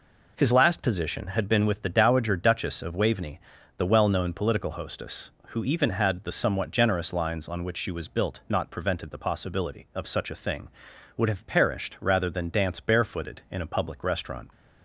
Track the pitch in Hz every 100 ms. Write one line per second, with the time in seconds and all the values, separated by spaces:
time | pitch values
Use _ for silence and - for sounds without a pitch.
0 | _ _ _ - 127 123 143 170 131 92
1 | 78 - 90 104 104 107 107 101 95 101
2 | 110 127 110 92 113 113 78 - 85 87
3 | 110 101 78 71 - - - - 92 110
4 | 107 95 90 82 107 110 80 80 80 -
5 | 58 - - _ - 117 104 160 127 101
6 | 101 92 90 - 110 98 90 - 120 90
7 | 82 87 82 82 80 87 87 87 - 85
8 | 80 117 90 - _ 98 - - 87 92
9 | 76 - 92 85 95 92 85 62 - 95
10 | - 101 - - - 73 - - - -
11 | - - 110 101 - 175 110 67 - -
12 | 95 95 90 87 85 104 95 - - 113
13 | 117 82 76 - _ 95 80 - 80 73
14 | 90 82 - 62 - _ _ _